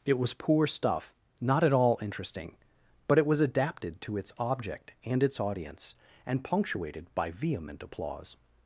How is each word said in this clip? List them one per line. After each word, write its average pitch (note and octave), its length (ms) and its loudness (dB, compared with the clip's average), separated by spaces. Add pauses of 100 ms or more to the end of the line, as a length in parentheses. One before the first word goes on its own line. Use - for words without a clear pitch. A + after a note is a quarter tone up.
It C#3 120 2
was B2 160 0
poor D#3 340 2
stuff; - 460 0 (260)
not C3+ 240 2
at D3 100 6
all B2 280 4
interesting. G2 560 -6 (500)
But C#3+ 100 8
it D#3 80 6
was D3+ 160 4
adapted C3 600 0
to G#2+ 160 -4
its - 200 -6
object A#2+ 560 -4 (120)
and B2+ 160 0
its C3+ 180 2
audience, F#2+ 560 -4 (300)
and C3 180 -2
punctuated F2 720 -2
by E2+ 180 -2
vehement E2+ 520 -4
applause. - 540 -8 (280)